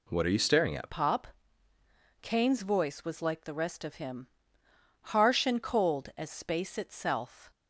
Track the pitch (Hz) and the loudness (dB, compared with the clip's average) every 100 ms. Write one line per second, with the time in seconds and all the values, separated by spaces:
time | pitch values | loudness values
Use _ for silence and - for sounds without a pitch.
0 | _ 85 85 104 - 151 156 - - - | _ 0 2 2 4 4 4 -4 -8 -2
1 | 147 220 - - _ _ _ _ _ _ | 0 0 -4 -20 _ _ _ _ _ _
2 | _ _ - 226 247 262 190 202 151 - | _ _ -4 0 2 0 2 2 0 -2
3 | 165 156 165 160 - 147 170 - 156 - | -8 -4 -4 -4 -8 -4 -4 -4 -10 -8
4 | 143 123 131 _ _ _ _ _ _ _ | -8 -8 -14 _ _ _ _ _ _ _
5 | - 220 220 262 269 240 - 226 180 143 | -2 4 6 4 0 -2 0 2 4 2
6 | - - 156 - - 165 185 - 185 - | -6 -12 -12 -10 -4 -4 -4 -8 -10 -6
7 | 175 127 120 - - _ | -2 -2 -4 -14 -20 _